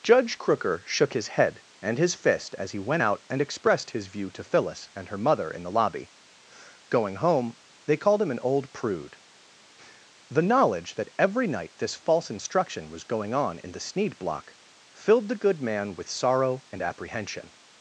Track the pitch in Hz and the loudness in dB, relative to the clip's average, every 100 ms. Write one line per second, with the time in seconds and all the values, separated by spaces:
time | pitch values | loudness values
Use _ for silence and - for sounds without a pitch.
0 | - 247 233 - - 147 104 85 - - | 6 4 4 -4 0 0 0 -2 -4 0
1 | 143 120 - - 101 - - - 104 113 | 0 0 -4 2 2 0 -20 -8 -4 0
2 | 175 - 151 85 - 104 98 101 98 165 | 0 2 0 0 -4 -10 -8 -6 -2 0
3 | 110 98 - 131 143 - 220 180 - 117 | 2 0 -4 -4 -4 0 2 2 0 -8
4 | 98 104 95 - 95 170 92 - - 101 | -8 -8 -8 -8 0 0 0 -6 -14 -14
5 | 90 98 127 151 80 - 87 107 104 76 | -10 -2 0 2 0 -6 -2 2 2 0
6 | 62 - - - - - - - - 127 | -10 -20 -20 -20 -20 -20 -20 -20 -2 0
7 | 104 95 160 151 120 - _ - - 151 | 0 0 2 2 0 -8 _ -10 0 4
8 | 208 208 175 120 123 139 131 - 120 87 | 4 4 2 0 0 0 -2 -6 -4 -4
9 | 65 - - - - - - - - - | -6 -18 -20 -20 -20 -20 -20 -20 -20 -20
10 | - - - 127 180 254 185 90 85 - | -20 -20 0 2 4 4 4 2 -6 -8
11 | 104 - 190 220 240 107 82 - 113 - | -6 2 2 2 -2 -2 -6 -6 -6 -4
12 | - 165 - 104 - 185 170 - 78 85 | 2 2 0 -10 -2 -2 -2 -8 -10 -14
13 | - 110 104 127 120 85 90 85 - 185 | -4 -4 -2 -2 -2 -4 -12 -12 -6 -4
14 | 202 - 90 73 - - - - - - | -4 -4 -6 -6 -10 -20 -20 -20 -20 -4
15 | - 233 208 226 202 165 123 104 101 90 | 4 4 4 0 0 0 -2 -2 -4 -8
16 | 87 - 127 131 131 131 _ 98 87 - | -10 -2 2 2 2 -2 _ -6 -6 -6
17 | 87 113 98 - - - - - | -8 -8 -8 -10 -14 -20 -20 -20